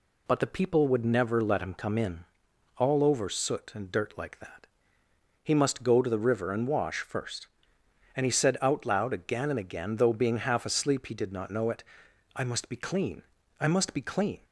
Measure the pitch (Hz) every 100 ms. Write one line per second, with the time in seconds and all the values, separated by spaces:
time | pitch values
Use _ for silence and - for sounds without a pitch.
0 | _ _ - 127 - - 185 160 143 127
1 | 117 120 120 117 107 98 92 90 107 107
2 | 107 85 - _ _ _ _ - 127 147
3 | 147 139 95 - - 117 - 107 95 107
4 | 107 - 85 - - - _ _ _ _
5 | _ _ _ _ - 151 139 - 123 120
6 | 127 110 117 107 92 104 123 147 82 -
7 | - - - - - _ _ _ _ _
8 | _ - 131 - 139 123 131 147 120 98
9 | 120 101 - 117 147 131 92 90 90 110
10 | 120 110 120 117 127 120 110 - 143 135
11 | - 113 101 92 92 104 113 110 - -
12 | - _ _ - 127 117 - 120 - 185
13 | 139 73 _ _ _ _ 151 175 - -
14 | - - 196 - _